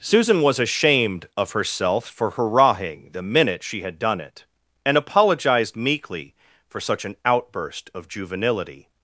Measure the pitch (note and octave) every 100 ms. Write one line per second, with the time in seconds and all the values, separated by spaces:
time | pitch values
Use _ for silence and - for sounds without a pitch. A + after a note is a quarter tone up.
0 | - A3 A3+ F#3+ C#3+ C3 A#2 - D#3 C3+
1 | A2 F2+ - - G2 G#2+ F#2+ - F#2 G#2
2 | - - A2 - A2+ A#2 C3+ F#2 F2+ D2+
3 | - F2+ F#2 C#3 C3 F2+ - G#2+ F#2 E2
4 | A2 G2 C#2 - _ _ _ _ C#3 C#3+
5 | - G3+ G#3 D#3+ C#3 B2 A2 A2+ B2+ D3
6 | - F2 C#2 _ _ _ _ G#2 - G#2
7 | G2+ G#2 B2 B2 - G2 D2+ - - F#2
8 | E2 G#2 F#2 F#2 A#2 G#2+ E2 C2+ _ _